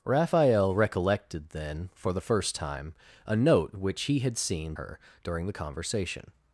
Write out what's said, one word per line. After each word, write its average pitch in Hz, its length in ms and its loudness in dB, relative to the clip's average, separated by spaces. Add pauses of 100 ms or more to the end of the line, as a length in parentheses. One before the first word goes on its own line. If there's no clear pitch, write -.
Raphael 127 680 4
recollected 95 760 0
then, 78 420 -8
for - 180 -4
the 90 140 -4
first 107 300 0
time, 73 400 -8 (320)
a 107 80 0
note 113 400 4
which 95 280 -4
he 143 160 0
had 120 160 -2
seen 80 380 -4
her - 260 -10 (240)
during 85 240 -4
the 101 60 -6
conversation. 85 800 -6 (200)